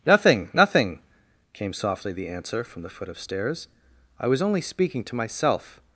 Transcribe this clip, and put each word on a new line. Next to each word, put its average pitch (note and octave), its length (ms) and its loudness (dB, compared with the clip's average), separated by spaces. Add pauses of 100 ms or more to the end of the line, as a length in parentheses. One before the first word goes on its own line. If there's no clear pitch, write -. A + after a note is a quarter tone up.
'Nothing, D3+ 480 6
nothing,' D3 460 4 (540)
came G2 200 -6
softly G2 400 -4
the F2+ 140 -8
answer F2+ 360 -8
from F#2 180 -14
the E2+ 80 -12
foot - 200 -12
of E2 100 -14
stairs. A2 480 -6 (520)
'I A#2+ 80 -2
was C3 140 2
only G3 200 2
speaking E3 420 -2
to - 120 -10
myself. A#2 640 -2 (140)